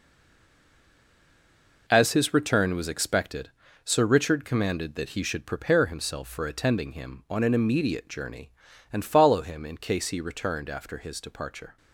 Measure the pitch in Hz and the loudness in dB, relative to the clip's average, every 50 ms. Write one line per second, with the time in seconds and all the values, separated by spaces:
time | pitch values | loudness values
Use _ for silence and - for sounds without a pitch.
0 | _ _ _ _ _ _ _ _ _ _ _ _ _ _ _ _ _ _ _ _ | _ _ _ _ _ _ _ _ _ _ _ _ _ _ _ _ _ _ _ _
1 | _ _ _ _ _ _ _ _ _ _ _ _ _ _ _ _ _ _ 113 117 | _ _ _ _ _ _ _ _ _ _ _ _ _ _ _ _ _ _ 6 6
2 | 120 - - 151 139 - - 151 151 - 127 107 95 92 90 87 82 80 80 - | 6 6 4 2 2 4 2 0 2 4 4 4 4 4 2 -2 -2 -4 -4 -4
3 | - - - 98 - - - 71 65 - _ _ _ - - _ _ - - - | -2 0 0 0 0 -2 -10 -10 -10 -12 _ _ _ -20 -20 _ _ -2 2 2
4 | 117 107 127 139 - - 160 147 143 - 127 113 104 95 90 80 80 78 73 - | 4 6 6 4 6 4 0 0 0 -2 0 0 0 0 -2 -4 -6 -6 -6 -8
5 | 78 - - 95 87 - - 82 - - 92 - - - 165 170 135 82 82 76 | -8 -4 -4 -4 -4 -4 -6 -6 -6 -8 -8 -6 0 2 2 2 2 0 -4 -8
6 | - - - 69 67 - - - 80 76 73 - - 131 120 98 80 67 65 69 | -8 -8 -8 -8 -10 -12 -8 -6 -6 -6 -6 -2 0 0 0 0 -2 -8 -10 -12
7 | 65 65 65 65 _ _ 98 107 117 117 120 117 113 110 120 160 160 110 78 - | -14 -14 -14 -18 _ _ -2 0 2 2 2 2 2 2 2 2 0 0 -2 -4
8 | _ - - - 69 62 58 62 - _ _ _ _ - - - _ _ - 107 | _ -12 -10 -10 -10 -10 -10 -14 -16 _ _ _ _ -20 -20 -20 _ _ -6 -6
9 | 98 - - 151 156 147 117 87 73 90 80 78 76 76 82 - - - 101 87 | -6 4 6 6 8 8 6 4 0 -8 -10 -10 -10 -12 -12 -12 -4 -2 -2 -2
10 | - - - 87 78 85 - - - 95 85 76 73 73 69 67 - - 76 71 | -2 -4 -6 -6 -6 -8 -8 -4 -4 -4 -4 -4 -6 -8 -10 -10 -10 -12 -14 -12
11 | - 82 73 - - - _ - 73 67 - - - - _ _ _ _ | -12 -10 -12 -12 -14 -14 _ -10 -10 -10 -10 -14 -18 -18 _ _ _ _